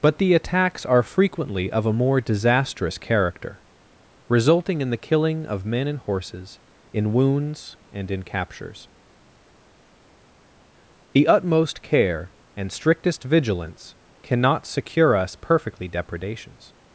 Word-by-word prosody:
But 150 0 +4
the 190 -2 +4
attacks 180 +2 +1
are 125 -1 +5
frequently 145 - -1
of 110 0 -1
a 110 - +2
more 130 +4 +2
disastrous 120 +3 0
character, 100 -6 -2 0.6
resulting 160 +8 +3
in 130 - -2
the 120 - -2
killing 160 +3 0
of 100 -6 -6
men 120 +6 -2
and 145 -1 -4
horses, 95 -3 -7 0.3
in 105 0 -1
wounds 140 +4 0
and 100 -1 -9
in 95 -1 -5
captures. - - -9 2.3
The 140 +2 +5
utmost 160 -3 +3
care - - 0 0.2
and 95 -1 -7
strictest 165 0 0
vigilance 105 - -1 0.3
cannot 125 +2 +1
secure 160 -6 +2
us 95 -2 -1
perfectly 110 - -1
depredations. 90 +4 -9
125 Hz, 120 wpm, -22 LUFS, 100-155 Hz, 2.3 s, are